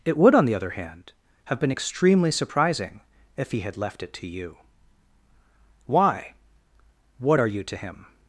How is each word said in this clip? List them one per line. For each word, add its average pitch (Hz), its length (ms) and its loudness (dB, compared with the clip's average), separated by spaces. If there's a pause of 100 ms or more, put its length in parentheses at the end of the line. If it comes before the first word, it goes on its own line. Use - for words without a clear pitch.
It 156 120 -2
would 190 180 8
on 160 100 6
the 113 100 0
other 92 160 -6
hand 85 420 -14 (320)
have 127 140 -6
been 139 120 0
extremely 180 600 2
surprising 147 720 -2 (360)
if 139 140 -6
he 117 100 -4
had 92 160 -8
left 101 260 -6
it - 120 -12
to - 120 -12
you." 87 300 -12 (1300)
"Why?" 151 500 0 (840)
"What 139 220 2
are 120 80 2
you 101 180 -4
to 98 120 -10
him?" 95 320 -14 (220)